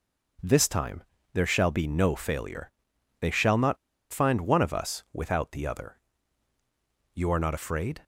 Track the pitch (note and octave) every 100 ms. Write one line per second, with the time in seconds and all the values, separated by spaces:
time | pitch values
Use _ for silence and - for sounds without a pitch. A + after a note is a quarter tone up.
0 | _ _ _ - F#2 C#3+ - F2+ C2 G1+
1 | - _ _ F#2 F2 - F2+ D#2 D2+ D2+
2 | F#2 C#2+ - D2 G1+ G1+ - _ _ _
3 | _ _ E2+ - A2 A2 C3 - _ _
4 | _ - C3+ B2 F2 E3 F2+ - - -
5 | _ - D#2 E2+ - C#2+ D2 - - -
6 | _ _ _ _ _ _ _ _ _ _
7 | _ - F2 E2+ D#2+ D#2 - D#2+ G2+ D3+